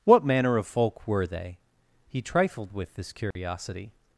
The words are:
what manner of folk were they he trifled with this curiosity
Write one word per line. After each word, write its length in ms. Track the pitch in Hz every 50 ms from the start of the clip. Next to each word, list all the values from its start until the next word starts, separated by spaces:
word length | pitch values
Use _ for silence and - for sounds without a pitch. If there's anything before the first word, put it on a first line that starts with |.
| _
what 220 | 202 233 233 147
manner 320 | 139 131 131 127 127 120
of 80 | 113 98
folk 420 | - - 123 117 110 - - -
were 200 | - 104 98 92
they 320 | 85 90 87 90 90 92 _ _ _ _ _ _ _ _ _ _
he 160 | _ - 131 123
trifled 500 | - - 170 190 185 - - 104 92
with 220 | 101 101 90 - _
this 180 | - 92 -
curiosity 800 | - - 113 101 - 90 90 87 90 87 - - 92 92 98 110 _ _ _ _ _